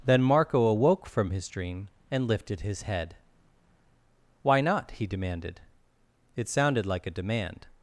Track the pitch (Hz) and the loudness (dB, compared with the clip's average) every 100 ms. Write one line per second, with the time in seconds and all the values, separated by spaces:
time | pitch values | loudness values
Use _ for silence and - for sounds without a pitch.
0 | - 127 127 147 156 131 113 110 143 190 | 4 4 6 4 4 4 4 4 4 2
1 | - - 95 95 - 98 90 90 98 _ | 0 -2 -2 -4 -6 -8 -8 -8 -12 _
2 | _ 135 120 107 - 101 104 98 - 92 | _ -4 0 0 -2 -8 -6 -6 -4 -4
3 | 82 - _ _ _ _ _ _ _ _ | -4 -12 _ _ _ _ _ _ _ _
4 | _ _ _ _ 139 135 151 202 - - | _ _ _ _ 2 4 2 -2 -6 -8
5 | 98 95 92 87 85 87 - _ _ _ | -6 -4 -6 -6 -10 -14 -20 _ _ _
6 | _ _ _ - 113 - 143 127 98 92 | _ _ _ -8 -4 0 0 0 -2 -4
7 | 95 85 92 113 90 - - - | -6 -8 -6 -4 -6 -10 -20 -20